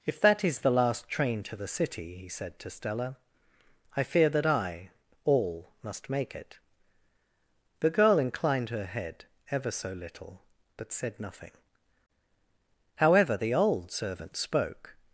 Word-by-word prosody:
"If - - -4
that 210 0 +7
is 165 -8 +1
the 135 - +3
last 125 -2 +2
train 120 -8 -1
to 110 - -9
the 100 -2 -8
city," 85 0 -4
he 90 0 -14
said 90 - -9
to - - -10
Stella, 125 +5 -6 0.8
"I 140 - +2
fear 160 +4 +4
that 150 0 0
I, 95 - 0 0.3
all, 90 - +1
must - - -10
make 135 -2 -3
it." - - -14 1.2
The 160 - +5
girl 210 +4 +6
inclined 130 -2 0
her 110 -4 -5
head 90 - -8 0.3
ever 135 -4 -2
so 95 - -5
little, 90 -2 -13 0.4
but - - -12
said - - -5
nothing. - - -12 1.4
However, 175 +5 +6
the 115 +2 -1
old 165 - +2
servant - - -6
spoke. - - -2
125 Hz, 145 wpm, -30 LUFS, 100-155 Hz, 1.4 s, that